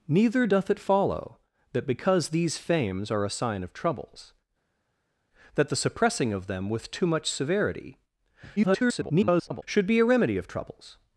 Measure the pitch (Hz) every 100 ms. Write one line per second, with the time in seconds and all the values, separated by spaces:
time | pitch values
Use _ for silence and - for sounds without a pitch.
0 | - 156 226 254 240 196 - - - 196
1 | 160 82 - - _ _ _ 127 135 123
2 | 190 185 - 160 170 - - 165 107 92
3 | 107 107 101 - 120 101 90 - 170 127
4 | - - - _ _ _ _ _ _ _
5 | _ _ _ _ - - 143 147 127 -
6 | 226 - 123 98 95 95 98 113 - -
7 | 180 156 - - 139 202 139 85 64 -
8 | _ _ _ _ - 202 196 190 247 -
9 | - 151 208 175 - - - 214 190 226
10 | 233 254 156 95 - - - - - -
11 | _